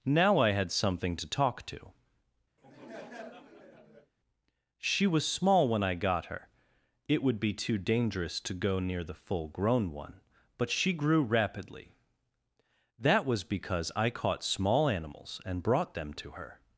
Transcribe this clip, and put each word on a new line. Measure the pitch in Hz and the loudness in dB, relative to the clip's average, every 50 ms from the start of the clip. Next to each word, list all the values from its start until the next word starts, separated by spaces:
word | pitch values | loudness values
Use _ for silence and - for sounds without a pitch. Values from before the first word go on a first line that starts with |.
| _ | _
Now | 123 143 160 180 208 202 156 | 4 4 6 6 6 6 6
I | 120 107 | 6 6
had | 98 101 98 87 | 6 4 2 0
something | - - - 101 90 85 - 90 87 | 0 0 2 2 2 2 0 -2 -2
to | 85 95 | -2 -6
talk | - - - 139 127 - - - | -6 0 2 2 2 0 -4 -12
to. | - - - 92 95 _ _ _ _ _ _ _ _ _ _ _ _ _ _ _ - - - - - - - - - 240 233 226 - - - - - - - - - - - - - - - _ _ _ _ _ _ _ _ _ _ _ _ _ _ _ | -12 -12 -12 -14 -20 _ _ _ _ _ _ _ _ _ _ _ _ _ _ _ -20 -20 -20 -18 -16 -14 -14 -14 -14 -14 -14 -14 -14 -16 -20 -20 -20 -20 -20 -20 -20 -20 -20 -20 -20 -20 -20 _ _ _ _ _ _ _ _ _ _ _ _ _ _ _
She | _ - - - - 190 | _ -4 -4 0 2 2
was | 196 160 156 139 | 2 2 2 0
small | - - - 180 190 196 180 151 | 0 -2 0 4 4 6 6 6
when | 120 113 104 101 | 4 4 2 2
I | 92 90 | 0 0
got | 87 92 95 90 82 - | 0 0 0 0 0 -2
her | - - - - _ _ _ _ _ _ _ _ _ _ _ _ | -6 -12 -12 -12 _ _ _ _ _ _ _ _ _ _ _ _
it | - 147 - 131 | 0 0 2 2
would | 135 120 101 | 0 0 2
be | 113 107 95 | 0 -2 -2
too | - - - 117 | -2 -2 -2 -2
dangerous | 101 87 110 110 120 120 110 98 95 85 78 - - | 0 2 0 2 2 2 0 -2 -2 -4 -4 -6 -8
to | _ - 98 | _ -6 -6
go | 90 101 101 95 95 | -2 -2 0 0 0
near | 92 92 92 87 85 | -2 -2 -4 -4 -6
the | 80 80 | -8 -10
full | - _ - 101 85 80 78 | -14 _ -4 -4 -4 -4 -6
grown | 76 - 98 110 127 123 104 82 | -4 -2 0 2 2 2 0 -2
one | 73 73 73 - - - _ _ _ _ _ _ _ | -4 -8 -12 -14 -16 -20 _ _ _ _ _ _ _
but | - 123 120 | -6 -4 -2
she | - - - 190 180 | -2 -2 0 -2 0
grew | 151 147 151 160 160 139 | 0 0 2 2 2 2
rapidly. | 107 117 113 107 98 - 101 - - - - - - _ _ _ _ _ _ _ _ _ _ _ _ _ _ _ _ _ _ _ _ _ | 2 2 2 2 0 -4 -10 -12 -12 -14 -18 -18 -20 _ _ _ _ _ _ _ _ _ _ _ _ _ _ _ _ _ _ _ _ _
That | _ 110 139 190 220 160 | _ 2 2 2 4 2
was | 135 120 104 92 | 2 0 0 0
because | _ 104 90 - - 98 87 80 - - | _ -4 -4 -2 -2 -2 -2 -2 -2 -2
I | 104 110 | -2 -2
caught | 120 117 - - 104 90 - - | -2 -2 -2 -2 -2 -2 -2 -4
small | - - - 95 98 113 143 156 | -6 -4 0 2 2 4 4 4
animals | 143 104 85 80 76 - 65 69 - - - - | 2 0 -2 -4 -8 -12 -14 -14 -14 -14 -12 -8
and | 95 90 87 80 | -6 -6 -2 2
brought | 107 123 156 180 - - | 2 2 2 0 -2 -6
them | 87 78 73 73 | -8 -8 -8 -10
to | - - - | -12 -14 -14
her. | - - 78 60 - _ _ _ _ | -14 -14 -14 -14 -16 _ _ _ _